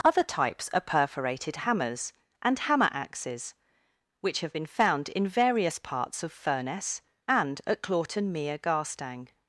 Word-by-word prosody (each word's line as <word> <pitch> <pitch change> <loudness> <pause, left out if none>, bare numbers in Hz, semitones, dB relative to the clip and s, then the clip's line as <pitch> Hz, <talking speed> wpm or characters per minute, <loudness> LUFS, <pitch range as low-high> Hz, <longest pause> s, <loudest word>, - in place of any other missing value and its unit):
Other 330 +3 +7
types - - -1
are 180 - +4
perforated 140 -3 0
hammers 125 - 0 0.3
and 250 +2 +3
hammer 295 +2 +5
axes, 125 -3 -6 0.7
which - - 0
have 165 -1 -6
been 155 -1 -4
found 145 -1 +3
in 195 +1 0
various 215 -5 +3
parts 130 +5 -4
of 165 - -6
Furness 140 +6 -2 0.3
and 150 - +3
at 215 - 0
Claughton 185 +2 -1
mere 150 -1 -3
Garstang. 145 -6 -3
155 Hz, 140 wpm, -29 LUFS, 140-200 Hz, 0.7 s, Other